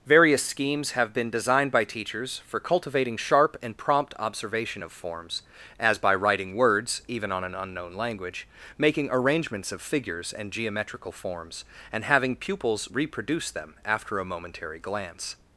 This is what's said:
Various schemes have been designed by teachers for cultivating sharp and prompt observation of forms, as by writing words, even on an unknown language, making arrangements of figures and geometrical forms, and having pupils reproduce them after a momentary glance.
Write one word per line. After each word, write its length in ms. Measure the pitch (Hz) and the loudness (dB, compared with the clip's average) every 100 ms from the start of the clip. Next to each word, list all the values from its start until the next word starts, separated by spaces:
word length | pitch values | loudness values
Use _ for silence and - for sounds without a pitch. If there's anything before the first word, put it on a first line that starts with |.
| 127 | 8
Various 360 | 156 160 135 | 8 10 6
schemes 480 | - - 139 147 143 | 2 -2 -2 -2 -2
have 220 | 123 113 | 0 0
been 160 | 113 117 | 0 -2
designed 420 | 117 110 131 139 | -2 2 2 4
by 120 | 123 | 2
teachers 560 | 107 117 104 110 127 - | 0 -4 -8 -8 -8 -10
for 200 | - 107 | -6 -6
cultivating 580 | - 175 151 135 123 110 | 0 0 2 0 0 -4
sharp 380 | - 143 147 - | 4 6 6 2
and 160 | 120 104 | -10 -4
prompt 380 | - 143 139 - | 2 2 2 -4
observation 680 | 110 104 107 113 113 104 | -4 -4 -4 -4 -4 -8
of 120 | 85 | -12
forms, 480 | - 87 82 85 - - - - - | -10 -10 -10 -8 -10 -10 -20 -20 2
as 200 | 113 101 | 2 4
by 160 | 101 | 4
writing 420 | 95 101 101 95 98 | 4 4 2 -2 2
words, 460 | 123 104 120 - - | 4 4 0 -8 -6
even 240 | 120 101 | -6 -2
on 120 | 92 | -2
an 100 | 92 | -4
unknown 420 | 92 95 90 87 90 | -6 -8 -8 -10 -6
language, 520 | 117 107 90 - - - - - | -6 -6 -8 -10 -16 -20 -20 2
making 320 | 151 151 139 | 4 4 0
arrangements 640 | 127 127 160 160 104 92 | 2 4 2 -2 -6 -8
of 80 | 92 | -10
figures 500 | - 151 107 85 85 | -4 -4 -2 -6 -8
and 220 | - 104 | -10 -8
geometrical 580 | 98 113 104 104 - 95 | -6 -4 -4 -6 -8 -12
forms, 540 | - 98 87 82 - - - - | -8 -8 -8 -10 -16 -16 -20 -8
and 140 | 110 110 | -6 4
having 300 | 139 127 120 | 4 4 -2
pupils 520 | - 196 120 107 - | -4 -2 0 0 -2
reproduce 580 | - 156 - 104 143 - | -4 -4 -6 -4 -4 -4
them 300 | - 78 - | -8 -12 -10
after 360 | 107 110 - 101 | -2 -2 -2 -4
a 60 | 92 | -4
momentary 520 | 87 85 - 80 80 | -6 -8 -10 -12 -10
glance. 600 | 95 101 92 80 - - _ | -6 -6 -6 -10 -12 -12 _